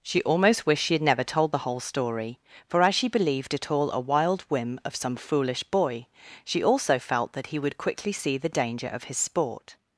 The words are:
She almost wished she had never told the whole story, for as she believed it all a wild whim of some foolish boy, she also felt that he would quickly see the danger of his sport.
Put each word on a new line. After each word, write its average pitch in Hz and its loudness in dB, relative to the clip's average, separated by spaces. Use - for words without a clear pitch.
She - 0
almost 180 4
wished 151 4
she 165 2
had 147 0
never 131 4
told 156 2
the - -2
whole 123 -4
story, 117 -4
for 175 4
as 196 6
she 247 0
believed 151 0
it - -4
all 147 0
a - -2
wild 151 0
whim 123 -2
of - -6
some 123 -4
foolish 131 -2
boy, 131 0
she - -2
also 202 2
felt 123 -2
that 135 -8
he 151 -6
would 139 -2
quickly - -4
see 139 -2
the 160 -4
danger 123 -2
of 123 -8
his - -8
sport. - -4